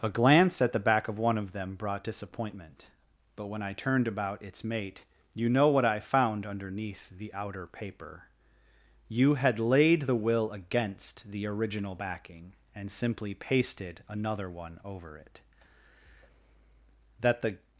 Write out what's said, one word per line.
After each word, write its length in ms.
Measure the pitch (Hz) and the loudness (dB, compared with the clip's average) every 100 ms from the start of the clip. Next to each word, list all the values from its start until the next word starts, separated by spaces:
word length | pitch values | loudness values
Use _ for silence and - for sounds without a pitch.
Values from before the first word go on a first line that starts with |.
"A 60 | 110 | -2
glance 520 | 107 123 156 185 - | 4 8 8 6 4
at 80 | 123 | 2
the 80 | 110 | 2
back 280 | 104 110 - | 4 2 0
of 120 | 104 | 0
one 180 | 113 110 | 0 0
of 140 | 98 | -2
them 240 | 98 92 | -8 -8
brought 280 | 95 107 101 | -6 -6 -4
disappointment, 840 | 113 - 98 - 107 101 82 69 - _ _ _ _ | -6 -8 -12 -8 -8 -8 -18 -20 -20 _ _ _ _
but 100 | - | -12
when 160 | 101 107 | -8 -6
I 120 | 101 | -6
turned 340 | 98 135 131 117 | -4 2 2 2
about 340 | 104 101 101 | 0 -4 -6
its 220 | 101 - | -10 -8
mate 400 | 113 113 98 - _ _ _ | -4 -4 -4 -12 _ _ _
You 120 | 110 117 | -2 2
know 200 | 127 147 | 6 6
what 180 | 139 | 6
I 140 | 117 107 | 4 0
found 440 | - 135 120 104 | 2 2 4 0
underneath 680 | 101 101 95 98 110 95 - | -6 -8 -8 -6 -8 -10 -18
the 200 | 92 107 | -14 -10
outer 320 | 95 101 95 87 | -8 -8 -8 -12
paper. 560 | - 101 - 78 82 - _ _ _ _ _ _ _ _ | -12 -12 -12 -16 -16 -20 _ _ _ _ _ _ _ _
You 280 | 110 139 | 2 4
had 240 | 139 131 110 | 4 2 2
laid 500 | 113 135 156 165 131 | 4 6 6 4 2
the 80 | |
will 380 | 120 110 117 110 | 2 2 2 0
against 800 | 101 87 120 107 98 - - 101 | -4 -2 -2 -2 -6 -12 -12 -10
the 140 | 101 104 | -6 -4
original 500 | 104 110 104 101 | -2 -2 -2 -6
backing 580 | 90 98 90 - 85 87 - _ | -6 -8 -8 -12 -18 -20 -20 _
and 180 | 104 98 | -12 -6
simply 420 | - 120 110 104 | -2 -2 -2 -6
pasted 680 | 98 - 131 123 - 92 87 - | -8 0 2 2 -4 -10 -12 -10
another 400 | 104 107 104 92 | -6 -4 -4 -6
one 280 | 87 82 82 101 | -10 -12 -14 -12
over 300 | 95 85 76 | -12 -12 -16
it. 240 | - - _ _ _ _ _ _ - - - _ _ _ _ _ _ _ _ _ | -20 -20 _ _ _ _ _ _ -20 -20 -20 _ _ _ _ _ _ _ _ _
"That 180 | 123 120 | 0 2
the 160 | 113 95 _ | -2 -6 _